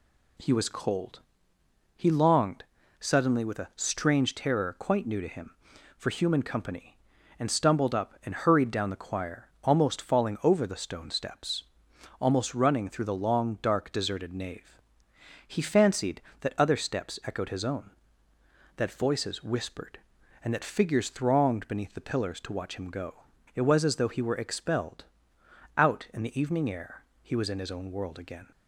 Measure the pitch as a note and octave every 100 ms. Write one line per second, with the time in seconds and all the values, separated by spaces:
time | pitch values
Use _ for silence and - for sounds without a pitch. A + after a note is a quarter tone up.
0 | _ _ _ - - A#2 G#2 - - G2
1 | F#2 - _ _ _ _ _ _ _ _
2 | E3+ D3+ D#3+ D#3+ G2+ - - _ _ _
3 | - C#3+ C3 A#2+ A2 G#2 F2+ - - -
4 | D3+ C#3+ B2 - C#3+ A#2+ F#2 - - G3+
5 | A#2 G#2 F2 - E2 _ _ - - _
6 | - - E3+ D#3 - A#2+ G#2 F2+ - _
7 | _ _ _ - A#2 - D#3 D#3 C3 A#2
8 | F#2+ - - F#2+ - D#3+ B2 G#2+ G2+ F#2+
9 | - G2+ F2 E2+ - _ - D#3 C#3+ -
10 | - B2+ A2+ G#2 D#3 F#3 G#2 F#2 - F2
11 | E2+ - - - - - - _ _ _
12 | - - C3 C3+ - A#2+ C3 C3+ G2 -
13 | G#2+ G2 G#2 A#2 A#2 G#2+ A2+ G#2 - A2
14 | G2 F#2+ F2+ F#2 F#2 F2+ _ _ _ _
15 | _ _ - - _ - D#3 G#3 G#3 -
16 | F#2+ - - - - - D3+ C#3 - G2
17 | - - - - F#2+ G2 A#2 C#3 - _
18 | _ _ _ _ _ _ _ - G#2+ -
19 | B2+ C#3+ G2+ - G#2+ A#2 - - - -
20 | _ _ _ _ A2+ A2+ - - F#3 C3+
21 | - - B2 C3+ C#3+ A2 - G#2 G2+ -
22 | - C#3 G2 F2 - G2 F2+ - F#2 F#2
23 | F2 - _ _ _ - B2+ D3+ D#3 B2+
24 | A#2 - A#2 A#2 A2+ - - D3+ E2 -
25 | - _ _ _ _ - - - D3+ G#2+
26 | - A2 A2+ C3 C#3+ E3 C#3 F2+ E2+ -
27 | _ _ - A#2+ G#2 G2 F#2 F2+ F#2 F#2+
28 | F#2 E2 F2 F2 F#2+ _